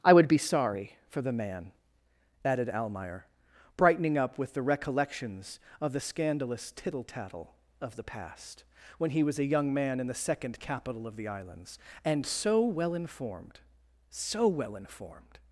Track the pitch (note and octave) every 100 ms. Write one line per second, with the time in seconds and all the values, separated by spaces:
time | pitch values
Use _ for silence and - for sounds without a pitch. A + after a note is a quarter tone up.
0 | F3+ F3 D#3 D3+ - D#3 A#2+ G2+ G2 -
1 | _ D3+ C3 A#2 G#2 F#2 F2+ _ _ _
2 | _ _ _ _ C3+ B2+ A#2 G#2+ A2 G2
3 | F#2 F2+ - _ _ - - - F3 E3
4 | D#3+ D3 B2+ - C3 C#3+ C3 C#3+ - C3+
5 | C#3+ - A#2 F#2+ F#2 - - - D3+ C#3
6 | - - D#3 D3 B2+ A#2 - - - C#3+
7 | A#2 C3 G2 F2 D#2 _ _ _ B2 A2
8 | - A2 E2+ - - - - - - -
9 | E3 D3+ D3 C#3+ C#3 D3+ C#3+ C#3 C3+ C3
10 | B2+ B2 - D3+ B2 A2+ - C3 C3 A2+
11 | A2+ G#2+ G#2+ G2+ F#2 F2 F2 - - -
12 | D#3 D3+ - - G#3 A3 A#3 E3 E3+ E3+
13 | E3+ - B2 F2+ - - _ _ _ _
14 | _ - - G#3+ A#3 D#3+ B2 G#2 G2 -
15 | F2+ D2+ - - _